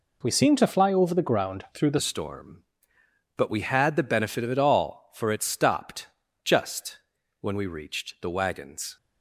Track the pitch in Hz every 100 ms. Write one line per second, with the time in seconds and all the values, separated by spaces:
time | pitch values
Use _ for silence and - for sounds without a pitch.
0 | _ _ 120 - 277 294 214 - 196 190
1 | 180 175 147 110 95 95 - - 147 143
2 | - - 76 69 73 90 _ _ _ _
3 | _ _ _ - - 104 92 131 147 156
4 | 127 110 107 - 117 127 143 110 76 -
5 | _ - 110 107 - - 143 82 - -
6 | - _ _ _ - 147 - - - -
7 | _ _ _ _ 101 101 98 80 76 -
8 | - - 90 90 95 82 69 76 - -
9 | _ _